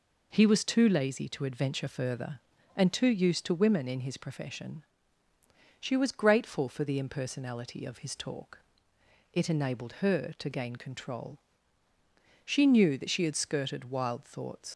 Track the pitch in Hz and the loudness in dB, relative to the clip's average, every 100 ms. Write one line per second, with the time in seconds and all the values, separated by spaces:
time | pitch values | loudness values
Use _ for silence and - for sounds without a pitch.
0 | _ _ _ - 214 214 - - 233 170 | _ _ _ 4 6 6 2 4 4 4
1 | 135 131 139 - 135 123 135 143 139 - | 0 -4 -8 -4 -6 -2 -2 -2 -6 -4
2 | 127 120 131 139 _ _ _ - 185 - | -4 -4 -6 -10 _ _ _ 2 2 4
3 | 254 208 180 165 - 170 220 190 127 131 | 2 4 2 2 -2 2 4 2 0 -6
4 | 131 - - - 135 - 127 151 _ _ | -6 -8 -12 -10 -12 -10 -10 -12 _ _
5 | _ _ _ _ _ _ _ _ - 262 | _ _ _ _ _ _ _ _ -2 0
6 | 269 - 214 214 - - 131 - 143 139 | 0 4 6 6 2 -4 -4 -2 -2 -2
7 | 135 147 127 - 127 120 120 - 135 113 | -4 -6 -6 -6 -8 -8 -10 -10 -10 -10
8 | 131 - - - - - _ _ _ _ | -10 -8 -8 -10 -12 -20 _ _ _ _
9 | _ _ _ 175 170 156 135 120 120 - | _ _ _ -2 0 0 0 -2 -8 -2
10 | 196 175 - - 147 135 120 123 143 127 | 0 0 -2 -8 -8 -6 -6 -8 -12 -12
11 | - 120 - 147 _ _ _ _ _ _ | -8 -8 -10 -14 _ _ _ _ _ _
12 | _ _ _ _ - - 285 233 180 135 | _ _ _ _ -2 4 8 8 6 4
13 | 170 - 160 147 - 147 131 139 127 131 | -4 -2 0 -2 -2 -2 -2 -6 -6 -4
14 | 123 120 - - 131 - - | -2 -4 -10 -10 -10 -10 -16